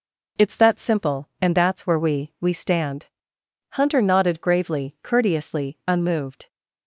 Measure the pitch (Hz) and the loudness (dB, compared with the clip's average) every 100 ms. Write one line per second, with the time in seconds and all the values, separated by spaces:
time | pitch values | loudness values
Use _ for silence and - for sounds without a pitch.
0 | _ _ _ - 214 - 226 220 - 214 | _ _ _ 0 0 4 2 2 -2 0
1 | 156 139 147 _ 180 170 180 - - 160 | 0 -4 -8 _ 0 2 0 -2 -2 0
2 | 160 147 151 _ 180 175 - 170 147 139 | 0 -2 -4 _ -2 -2 -2 -2 -2 -8
3 | - _ _ _ _ _ _ - 285 285 | -14 _ _ _ _ _ _ -2 0 2
4 | 196 190 180 165 180 180 180 151 135 _ | 2 2 2 -2 0 0 0 -4 -6 _
5 | - 240 226 160 - 156 139 - - 180 | -2 0 2 -2 -4 -6 -6 -6 -2 0
6 | 170 165 135 - - _ _ _ | 0 -2 -4 -12 -20 _ _ _